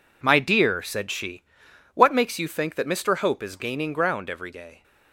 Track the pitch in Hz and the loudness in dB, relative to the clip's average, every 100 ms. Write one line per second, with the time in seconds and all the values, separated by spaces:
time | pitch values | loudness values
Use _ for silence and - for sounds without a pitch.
0 | _ _ 131 147 131 214 135 90 - 107 | _ _ 4 4 4 4 4 0 -4 -6
1 | 101 - 95 87 _ _ - - _ - | -6 -8 -8 -12 _ _ -20 -20 _ 4
2 | 262 254 240 - 160 - 156 - 131 180 | 6 6 -2 -4 -6 -4 -4 -2 -2 -2
3 | - 190 190 123 101 92 120 131 156 147 | 0 0 0 0 -6 -8 -6 -4 -4 -2
4 | 175 113 95 85 90 87 85 82 _ _ | -2 -2 -6 -8 -10 -12 -18 -20 _ _
5 | _ | _